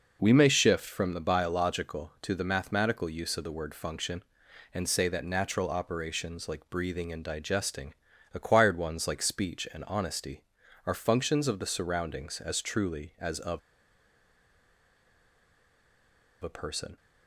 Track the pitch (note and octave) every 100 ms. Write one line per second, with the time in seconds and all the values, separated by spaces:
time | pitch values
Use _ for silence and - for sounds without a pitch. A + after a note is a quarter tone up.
0 | _ _ G2+ C3+ C#3+ C#3 A#2 F#2 - -
1 | F#2 F2 E2 F2+ F2 F2 F2 E2 E2+ F2
2 | D2+ _ - F2+ F#2 F#2+ - G2+ G#2+ A#2
3 | E2 D#2+ D#2 - D#2+ D#2 D2+ - E2 D#2+
4 | - F2 _ _ _ - - F#2+ F2+ -
5 | F2+ F2 F2 F#2 G2 - F2+ F2 - E2
6 | D#2+ - E2 E2+ - D#2 _ F2+ F2+ F2
7 | E2+ E2 D#2+ D#2 D#2 G2 - - C#2 -
8 | _ - _ - - A2 G#2+ E2+ E2 D#2+
9 | - D2+ - - F#2+ - - - - G#2
10 | F2 - C2+ C2+ _ _ - - - F2+
11 | - A#2 - D3 C#3+ G2 F#2+ - F2 F2
12 | E2 - C#2+ - D#2+ D#2+ - A2 G2 D#2
13 | D2+ _ E2+ E2 F2 E2 _ _ _ _
14 | _ _ _ _ _ _ _ _ _ _
15 | _ _ _ _ _ _ _ _ _ _
16 | _ _ _ _ E2+ - D#2+ - E2 E2+
17 | _ _